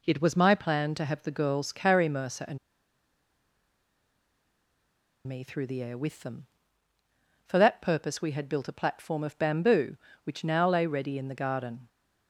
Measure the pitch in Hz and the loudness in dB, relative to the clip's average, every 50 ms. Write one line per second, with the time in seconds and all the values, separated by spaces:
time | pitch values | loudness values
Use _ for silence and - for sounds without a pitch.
0 | _ - 151 139 156 165 - 180 180 190 208 202 - 170 151 147 147 151 156 - | _ 0 0 2 2 2 4 6 6 6 6 4 4 0 0 0 0 -2 -2 -2
1 | 160 135 151 143 - 160 139 - 151 139 139 143 139 - - - - 190 185 185 | -2 -2 -4 -4 -4 -8 -4 -2 0 0 0 -2 -4 -6 -10 0 4 4 6 6
2 | 170 156 143 135 135 123 - - - - 151 135 _ _ _ _ _ _ _ _ | 4 2 0 -4 -6 -6 -8 -10 -10 -10 -10 -12 _ _ _ _ _ _ _ _
3 | _ _ _ _ _ _ _ _ _ _ _ _ _ _ _ _ _ _ _ _ | _ _ _ _ _ _ _ _ _ _ _ _ _ _ _ _ _ _ _ _
4 | _ _ _ _ _ _ _ _ _ _ _ _ _ _ _ _ _ _ _ _ | _ _ _ _ _ _ _ _ _ _ _ _ _ _ _ _ _ _ _ _
5 | _ _ _ _ _ 131 131 127 131 - - 151 135 123 135 127 123 120 123 120 | _ _ _ _ _ -10 -10 -10 -10 -8 -6 -6 -6 -4 -4 -6 -6 -6 -6 -6
6 | 143 156 - - - 127 117 135 135 _ _ _ _ _ _ _ _ _ _ _ | -6 -6 -8 -8 -12 -12 -12 -12 -16 _ _ _ _ _ _ _ _ _ _ _
7 | _ _ _ _ _ _ _ _ _ _ - 180 202 247 - - - - 165 147 | _ _ _ _ _ _ _ _ _ _ 4 6 6 6 4 2 -2 -2 -2 0
8 | - 151 - - - 160 135 151 143 135 156 143 127 - 143 - - 156 - - | -2 -6 -6 -4 -6 -4 -4 -6 -6 -4 -4 -4 -4 -6 -8 -4 -4 -4 -4 -6
9 | - - 165 151 151 147 - _ 160 156 151 160 170 233 233 165 123 - - _ | -8 -6 -6 -4 -4 -6 -2 _ 0 0 0 2 4 4 4 4 2 -2 -6 _
10 | _ - - _ _ - 143 - - 160 160 165 175 185 180 170 170 165 147 139 | _ -20 -20 _ _ -10 -8 -6 -4 -2 2 2 2 4 2 2 0 0 -2 -4
11 | 135 143 139 135 131 135 135 - 139 131 135 131 123 120 117 123 120 _ _ _ | -4 -4 -6 -6 -6 -8 -6 -4 -4 -2 -2 -4 -6 -8 -10 -12 -16 _ _ _
12 | _ _ _ _ _ | _ _ _ _ _